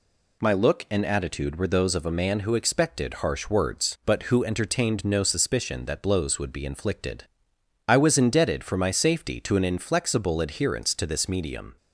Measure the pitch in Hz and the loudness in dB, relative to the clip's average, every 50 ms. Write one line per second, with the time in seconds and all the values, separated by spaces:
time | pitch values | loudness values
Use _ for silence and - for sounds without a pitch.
0 | _ _ _ _ _ _ _ _ 110 110 101 95 107 139 175 - - _ 107 101 | _ _ _ _ _ _ _ _ 2 2 4 4 4 4 2 2 -4 _ -2 -2
1 | 104 78 104 101 90 78 - - 71 71 73 80 95 90 95 92 92 95 90 87 | 0 0 0 0 0 -2 -4 -4 -4 -4 -2 -2 0 2 2 2 2 2 0 -2
2 | 76 85 82 85 90 95 101 107 95 107 117 113 - - - - 170 - - - | -2 -2 -2 0 0 0 0 -2 0 0 -2 0 0 -2 0 0 0 0 0 -6
3 | 71 64 - - - 80 71 - - - 104 104 80 60 53 - - - - _ | -6 -6 -4 -4 -2 -2 -2 -2 -4 0 2 2 2 0 -2 -4 -6 -6 -6 _
4 | _ - 107 - - - 123 123 120 107 107 - 110 - - - 120 110 110 101 | _ 0 0 0 2 2 2 2 2 0 -2 -2 -2 -2 0 0 0 0 0 -2
5 | - 101 101 101 95 - - 87 - - 131 123 - - 65 64 62 - 73 - | 0 0 2 2 2 0 0 0 0 0 0 -2 -2 -4 -8 -6 -6 -6 -6 -4
6 | - 95 101 92 76 69 - - 73 65 64 73 69 69 69 - - 104 92 - | 0 2 2 2 2 0 -2 -4 -4 -6 -6 -8 -6 -6 -8 -4 -4 -4 -4 -4
7 | - 65 57 58 - _ _ _ _ _ _ _ _ _ _ _ _ - 117 135 | -6 -8 -8 -10 -14 _ _ _ _ _ _ _ _ _ _ _ _ 4 6 6
8 | 147 160 135 143 123 120 113 160 165 113 78 64 - - 101 92 92 95 95 - | 6 6 6 6 4 4 4 4 2 2 0 -4 -4 -4 -2 0 0 0 0 2
9 | - 160 165 165 - - 67 - _ - 98 95 92 90 90 87 - - 160 175 | 2 2 0 0 -4 -8 -8 -8 _ 0 0 2 2 0 -2 -4 -4 -2 -2 -2
10 | - - - 127 98 92 80 80 82 73 - - 139 131 71 57 - - - - | -2 0 -2 0 0 0 0 0 -2 -4 -2 -2 -2 -2 -2 -2 -2 -4 -2 -2
11 | 90 78 76 73 - - 92 92 80 73 64 55 50 52 - _ _ _ | -4 -4 -2 -4 -2 -2 -4 -4 -4 -6 -8 -10 -12 -16 -20 _ _ _